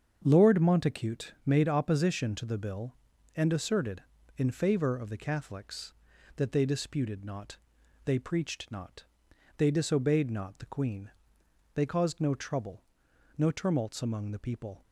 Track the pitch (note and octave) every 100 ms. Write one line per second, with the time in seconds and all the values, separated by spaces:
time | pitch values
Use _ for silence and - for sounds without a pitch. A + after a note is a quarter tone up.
0 | _ _ C#3+ D#3 G#3+ F#3 E3+ F3 D3+ -
1 | A2+ A#2 - - - C#3 D#3 D3 D3 D3+
2 | F3+ - A#2 G#2 A#2 A2 G#2 G2 B2 -
3 | _ _ _ - D#3+ D#3+ - G#3+ B2 F#2
4 | - _ - - B2+ - F3+ G#3 C#3+ B2
5 | A2 G#2+ - D3+ - G2 - - - _
6 | _ _ - - C3+ D3 C3+ C#3+ - D3
7 | A2+ G2 G2+ G2+ G2+ - _ _ _ _
8 | - C3 - E3+ D#3+ - - G#2 F2+ -
9 | _ _ _ _ _ - D3+ D3+ D3+ D3
10 | C3 D#3 C3+ A2 F#2+ - - - C3+ G2
11 | G2 _ _ _ _ _ _ - C#3+ F3
12 | F3 - D3 C3 - C#3 G#2 F2+ _ _
13 | _ _ _ - D#3 - F#3+ D3+ A2 -
14 | A#2+ A2 G#2 G#2 B2 A#2 G#2+ F#2 _